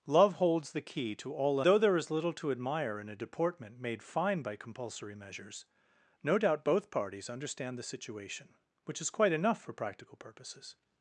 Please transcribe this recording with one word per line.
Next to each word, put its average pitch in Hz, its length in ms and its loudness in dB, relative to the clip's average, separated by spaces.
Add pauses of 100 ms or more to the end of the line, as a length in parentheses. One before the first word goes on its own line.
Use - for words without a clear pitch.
"Love 175 260 8
holds 165 380 2
the 151 100 -4
key 117 340 -4
to 131 180 -10
all 143 300 2
though 185 140 8
there 202 200 6
is 147 120 0
little 156 240 0
to 151 180 -2
admire 127 480 -2
in 104 100 -10
a 107 60 -10
deportment 120 640 -4
made 117 220 -4
fine 180 400 -2
by 107 140 -4
compulsory 110 600 -10
measures, 101 500 -14 (580)
no 170 160 2
doubt 160 240 2
both 175 280 2
parties 98 380 -4
understand 127 480 -8
the 120 60 -10
situation, - 720 -12 (320)
which - 160 -8
is 160 80 -4
quite 208 240 4
enough 185 280 2
for - 120 -12
practical - 440 -8
purposes. - 580 -16 (260)